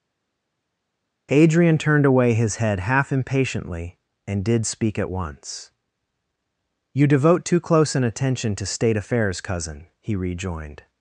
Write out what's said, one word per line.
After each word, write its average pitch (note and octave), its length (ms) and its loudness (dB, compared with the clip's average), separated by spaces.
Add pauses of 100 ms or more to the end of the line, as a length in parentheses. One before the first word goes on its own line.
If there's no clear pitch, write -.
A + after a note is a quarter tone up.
(1300)
Adrian D#3+ 460 6
turned D3 280 2
away B2 280 4
his A2 220 0
head G#2+ 240 -2
half C3 320 0
impatiently, A2 840 -4 (280)
and G2 180 -4
did A2+ 220 0
speak - 320 -4
at F#2+ 140 -4
once. E2+ 640 -10 (1200)
"You C#3 120 4
devote D3+ 380 4
too F3 180 0
close D#3 340 2
an C3+ 80 0
attention A#2+ 520 -2
to G2 100 -8
state A2+ 320 -2
affairs, G#2 440 -4
cousin," E2 460 -10 (140)
he A2 140 -6
rejoined. F2 680 -8 (180)